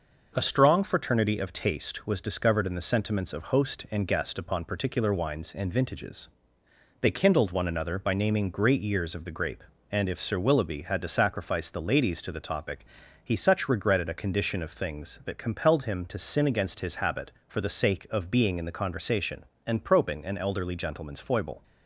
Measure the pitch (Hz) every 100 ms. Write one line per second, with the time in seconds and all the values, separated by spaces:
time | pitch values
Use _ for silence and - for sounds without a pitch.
0 | _ _ _ - - - 139 175 196 165
1 | - 117 104 107 95 - 104 76 - -
2 | - 98 107 - 117 107 95 90 - 113
3 | - 104 92 73 - 131 139 - - 104
4 | 95 87 - - 87 90 85 95 131 -
5 | 110 95 80 78 80 - 95 107 127 69
6 | - - - _ _ _ _ _ _ _
7 | 117 - 196 165 101 90 90 82 80 95
8 | 98 95 107 107 98 85 110 131 104 101
9 | 82 85 85 78 82 62 - _ _ 104
10 | 95 87 - 92 104 143 87 73 78 95
11 | - - 101 - - 87 - 85 82 139
12 | 113 78 - 78 - 78 71 71 - -
13 | - - - 113 - 185 - 113 101 95
14 | 85 87 101 95 98 95 80 - 90 76
15 | 71 - - 85 117 107 160 160 123 92
16 | 87 98 - 147 147 110 95 - 92 -
17 | 90 76 67 _ _ 104 98 - 113 95
18 | - 107 87 123 107 87 85 - 95 85
19 | - 110 - - - _ - 113 - 185
20 | 107 76 80 98 98 95 90 90 80 78
21 | 76 71 - 120 76 60 _ _